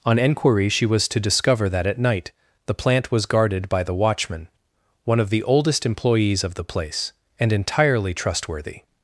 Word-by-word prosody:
On 115 0 +3
enquiry 125 -6 +3
she 110 +4 +2
was 110 -3 +2
to - - -1
discover 105 +1 +2
that 90 -1 -2
at 100 +4 -2
night 120 -8 -1 0.3
the - - -2
plant 130 0 0
was 115 -4 +1
guarded 100 -3 0
by 95 -1 0
the 90 0 -5
watchman, 95 -5 -2 0.6
one 115 0 +2
of 110 -3 0
the 110 +1 0
oldest 145 +2 +2
employees 110 -3 +1
of 95 -2 -6
the 90 - -7
place, 85 -3 -5 0.2
and 115 -2 +1
entirely 105 -1 +1
trustworthy. 80 -2 -5
110 Hz, 180 wpm, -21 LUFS, 95-120 Hz, 0.6 s, On